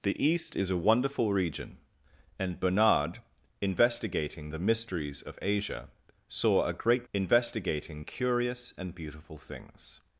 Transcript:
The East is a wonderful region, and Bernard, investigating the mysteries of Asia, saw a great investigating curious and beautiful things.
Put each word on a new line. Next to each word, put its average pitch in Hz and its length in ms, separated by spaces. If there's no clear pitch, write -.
The 101 200
East 160 320
is 92 160
a 92 60
wonderful 113 540
region, 87 460
and 92 200
Bernard, 92 600
investigating 90 880
the 78 100
mysteries 87 640
of - 200
Asia, 92 480
saw 98 380
a 80 80
great 120 420
investigating 90 880
curious 123 760
and 90 160
beautiful 76 460
things. - 600